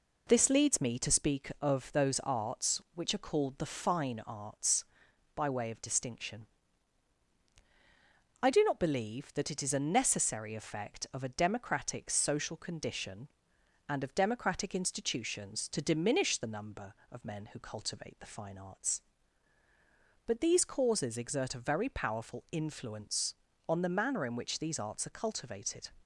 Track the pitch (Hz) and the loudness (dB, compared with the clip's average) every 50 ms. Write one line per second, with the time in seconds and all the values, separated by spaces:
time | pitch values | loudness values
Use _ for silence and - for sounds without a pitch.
0 | _ _ _ _ _ - 240 233 - - 269 285 294 285 - - 147 120 117 127 | _ _ _ _ _ 6 6 8 8 6 6 6 6 6 4 4 2 0 0 0
1 | - 151 - - - 160 143 135 - - - - - 147 139 131 - - - 147 | 0 2 2 4 4 2 0 0 -4 -10 -8 -2 2 2 2 2 0 -2 2 2
2 | 139 135 131 - - - 131 113 104 113 127 _ - - - - - _ _ 170 | 2 4 2 0 0 0 0 0 0 -2 -4 _ 0 0 0 -2 -4 _ _ -6
3 | 170 - - 196 - - - 151 143 135 135 - 156 - - - - 202 180 170 | -4 -2 -2 -4 -4 0 0 2 2 0 -2 -4 -6 -6 -6 -2 0 0 2 2
4 | 143 131 120 110 104 - 117 104 104 107 - _ - - - - - _ _ _ | 0 -2 -4 -6 -8 -8 -10 -8 -10 -12 -10 _ 0 2 2 2 0 _ _ _
5 | - _ _ _ _ _ _ - 151 143 131 123 117 113 113 - - 113 - - | -20 _ _ _ _ _ _ 0 0 0 0 0 -2 -4 -6 -8 -6 -2 -2 -2
6 | - 127 113 - - - - 107 110 _ _ _ _ _ _ _ _ _ _ _ | -2 -2 -8 -8 -10 -10 -10 -12 -16 _ _ _ _ _ _ _ _ _ _ _
7 | _ _ _ _ _ _ _ _ _ _ _ - _ _ _ _ _ _ _ _ | _ _ _ _ _ _ _ _ _ _ _ -20 _ _ _ _ _ _ _ _
8 | _ _ _ _ _ _ _ _ - 254 254 415 427 427 311 - 180 160 143 127 | _ _ _ _ _ _ _ _ 2 6 8 8 8 6 4 4 2 2 2 0
9 | 113 104 110 127 - - _ 147 143 - 156 - 143 131 143 135 139 151 185 254 | -2 -4 -6 -8 -10 -4 _ -2 -2 -2 -2 -2 0 0 2 2 2 4 4 4
10 | 262 - - 185 - - 127 110 110 107 110 110 - - - 107 104 - - - | 4 4 2 2 2 0 0 -4 -6 -6 -8 -8 -8 -8 -6 -6 -6 -8 -8 -12
11 | - - - 131 131 131 - - 170 180 214 247 - - 160 139 - - - - | -12 -8 -6 -6 -6 -6 0 2 2 2 2 0 -2 -2 -2 -2 -2 -4 -6 -6
12 | - - - - - - 147 151 - - 165 - - - 170 156 - 120 - - | -6 -2 0 2 2 2 2 0 0 -4 -6 -8 -8 -8 -6 -4 -4 -4 -4 -4
13 | - - 95 98 131 - _ _ _ _ _ _ _ _ _ _ _ - 147 139 | -6 -8 -8 -12 -14 -16 _ _ _ _ _ _ _ _ _ _ _ -4 -2 -2
14 | 131 127 _ - 190 208 240 - - 202 170 - - 190 - 185 185 - - 208 | -2 0 _ 4 4 4 2 0 0 -2 0 0 -4 -2 -2 -2 -2 -2 -2 -2
15 | - - - 131 107 - - 107 101 98 107 - - - - 165 143 - 160 156 | -2 -2 -2 -2 -4 -4 -6 -6 -8 -8 -6 -8 -6 -4 -4 -2 2 2 2 4
16 | 165 214 277 392 349 - - - - 110 107 104 104 107 101 101 101 95 - _ | 4 4 4 4 2 2 0 -2 -2 -4 -4 -6 -8 -10 -10 -12 -12 -14 -14 _
17 | - _ - 123 - 113 104 101 104 - - - - - - 143 - - - - | -20 _ -16 -10 -8 -8 -8 -8 -10 -12 -14 -14 -10 -8 -8 -6 -4 -6 -6 -6
18 | - - - _ - - - - 104 98 95 95 95 95 98 _ - - - - | -12 -16 -16 _ -16 -14 -12 -10 -10 -10 -12 -12 -14 -16 -16 _ -2 -2 -2 -2
19 | _ _ _ _ _ _ _ _ _ _ _ _ _ _ _ _ _ _ _ _ | _ _ _ _ _ _ _ _ _ _ _ _ _ _ _ _ _ _ _ _
20 | _ _ _ _ _ - 233 240 - 330 349 349 - - - - 262 240 220 - | _ _ _ _ _ -2 0 2 6 6 6 6 4 2 2 2 4 4 4 2
21 | - 120 110 120 120 - 147 139 131 127 - 127 117 - 147 170 233 269 _ - | 0 -2 -2 -4 -4 -2 -2 -2 -2 -2 -4 -4 0 0 2 2 0 -2 _ -2
22 | - 117 110 113 117 - - 120 _ - - 160 156 156 143 - - 117 107 107 | -2 -2 -2 -2 -6 -8 -10 -12 _ -6 -4 -2 -2 -2 -4 -6 -8 -8 -8 -8
23 | 104 - - - - - - _ _ _ _ _ _ - 165 170 180 175 175 202 | -8 -4 -2 -2 -2 -2 -6 _ _ _ _ _ _ -2 0 0 2 0 0 0
24 | 220 277 277 208 139 120 120 120 - - - - 151 160 156 - 104 107 101 - | 0 0 0 -2 -2 -2 -2 -4 -4 -4 -4 -4 -4 -4 -4 -4 -4 -6 -6 -6
25 | - - _ - - 220 214 - - 113 101 101 - - - - - - - - | -8 -8 _ -4 -4 -4 -4 -4 -8 -8 -12 -8 -8 -10 -8 -8 -14 -16 -16 -20
26 | _ | _